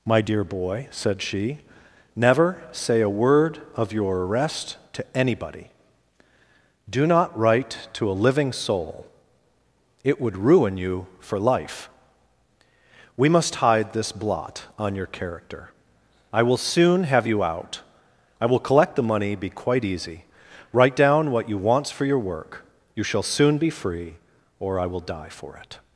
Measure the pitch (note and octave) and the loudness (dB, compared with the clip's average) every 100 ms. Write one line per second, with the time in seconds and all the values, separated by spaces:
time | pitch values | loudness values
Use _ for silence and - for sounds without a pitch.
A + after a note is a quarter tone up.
0 | - A2+ G#2+ G#2+ F2+ G2 F2+ G#2+ C3+ - | 4 2 2 -2 -2 -4 -4 -6 -8 -4
1 | A2+ G2 - G2 G#2+ D3 _ - - _ | -4 -4 -4 -4 -4 -6 _ -20 -20 _
2 | _ - A#2+ C3 E3+ F#3 - - - A#2 | _ 2 4 6 2 0 -14 -10 0 2
3 | G#2 G2+ B2 D3 D#3+ D#3+ - - G#2+ G#2+ | 2 2 4 4 2 -4 -12 -6 -4 -2
4 | G2 F#2 F2+ A2+ D#3 - - - _ - | -2 -2 -2 -2 -2 -6 -12 -16 _ -12
5 | - C3 C3 G2+ D#2+ D#2+ - _ _ _ | -6 -2 0 -2 -8 -14 -20 _ _ _
6 | _ _ _ _ _ _ _ _ - A2+ | _ _ _ _ _ _ _ _ -6 0
7 | D#3 E3+ F3 A2 A2+ A#2 C3+ - - - | 4 4 2 2 4 4 0 -12 -14 -4
8 | A2 F#2+ A#2+ C3+ C#3 B2 - G2 D#2 - | -2 2 2 2 -2 -4 -2 -2 -4 -14
9 | - _ _ _ _ _ _ _ _ _ | -20 _ _ _ _ _ _ _ _ _
10 | C3+ C#3+ A#2+ F#2 A2+ F3+ A2 F#2+ F#2 F2+ | -2 0 -2 0 4 6 4 0 -4 -4
11 | F2+ - - G2+ A2 A#2 D2 - - _ | -8 -20 -6 0 2 0 -4 -14 -18 _
12 | _ _ _ _ _ _ _ _ _ - | _ _ _ _ _ _ _ _ _ -20
13 | - - C#3+ E3+ D#3+ - B2 A2 G#2 A2 | -18 0 4 4 2 2 4 4 0 -4
14 | A2 G2 G#2+ E2+ - - - - G#2 G2 | -6 -6 -4 -4 -6 -16 -18 -6 -4 -4
15 | F2+ - F2+ E2+ _ D#2 F2 _ _ _ | -8 -8 -10 -10 _ -16 -16 _ _ _
16 | _ _ _ A2+ A#2+ B2 - E3+ F3 F3+ | _ _ _ 0 2 0 0 4 4 4
17 | E3 C3 A2+ G#2+ F2 E2 - - - _ | 2 2 2 0 0 -4 -10 -18 -18 _
18 | _ _ _ _ A#2 B2 - C#3 - - | _ _ _ _ 0 0 4 2 4 0
19 | A2+ G#2+ G2+ G2+ F#2+ - - B2+ G#2 F2+ | 0 -2 -2 -4 -8 -6 -4 -2 -2 -6
20 | - E2 _ _ - - - A#2+ C3 C3+ | -8 -14 _ _ -20 -20 -2 4 4 6
21 | C#3+ D3+ D#3 A#2 A2+ G2+ G2+ B2+ D3 - | 4 4 2 -2 -2 -2 2 2 0 -4
22 | C#3 C#3 F#2+ D#2+ - - _ _ _ - | -2 0 -2 -8 -12 -20 _ _ _ -8
23 | G#2 G#2 - - D3 D3 D#3+ - G2 E2+ | -2 -2 -2 2 2 4 -2 -2 -6 -6
24 | E2+ E2 _ _ _ _ G2 F#2+ F2+ F2+ | -10 -16 _ _ _ _ -4 -2 -4 -6
25 | E2 E2 D#2 - D2 D2 - - _ | -8 -12 -12 -16 -18 -18 -20 -20 _